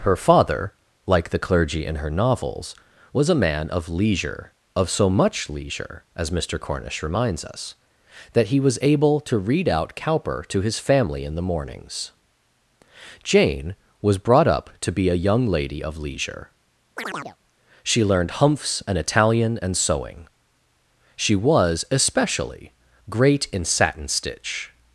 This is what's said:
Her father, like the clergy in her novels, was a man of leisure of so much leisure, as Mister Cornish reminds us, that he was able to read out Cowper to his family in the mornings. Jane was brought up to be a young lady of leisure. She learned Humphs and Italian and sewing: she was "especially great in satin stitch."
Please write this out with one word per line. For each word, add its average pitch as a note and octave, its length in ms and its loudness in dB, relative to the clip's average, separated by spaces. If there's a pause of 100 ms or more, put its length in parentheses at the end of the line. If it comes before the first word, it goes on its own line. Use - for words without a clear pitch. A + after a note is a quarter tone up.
Her F#2+ 140 2
father, A#2 580 2 (320)
like F2+ 240 2
the - 100 -2
clergy D#2+ 460 0
in D#2 120 -6
her D2+ 120 -6
novels, F2 680 -2 (380)
was C#3+ 160 2
a E3 120 2
man D#2 280 0
of E2+ 180 -4
leisure E2+ 640 -2 (240)
of F#2+ 140 2
so G2+ 220 2
much D3 360 0
leisure, - 580 -10 (100)
as E2 160 -4
Mister E2+ 260 -4
Cornish - 460 -8
reminds F2+ 420 -2
us, - 300 -14 (580)
that A#2+ 140 2
he C#3 120 2
was C3+ 200 2
able D3 400 4
to B2 180 -2
read B2+ 300 0
out D#2+ 280 0
Cowper D2 520 -4
to G2 140 0
his A2 180 -2
family D#2+ 460 2
in D#2 100 -6
the F2 60 -2
mornings. C#2+ 720 -6 (1120)
Jane F2 520 2 (240)
was G2+ 180 4
brought B2+ 300 6
up D#2 220 0 (100)
to - 120 -4
be F#2 180 0
a F2+ 160 0
young A#2 220 2
lady D2 360 -2
of D#2 140 -8
leisure. - 520 -10 (1300)
She - 180 2
learned F2+ 300 2
Humphs - 560 2
and F#2 100 0
Italian A2+ 640 2
and F#2 140 -2
sewing: C#2 500 -4 (880)
she - 220 0
was F#2+ 560 2
"especially - 800 -2 (360)
great C3+ 440 2
in F2+ 120 -2
satin D#2 440 0
stitch." - 640 -8 (220)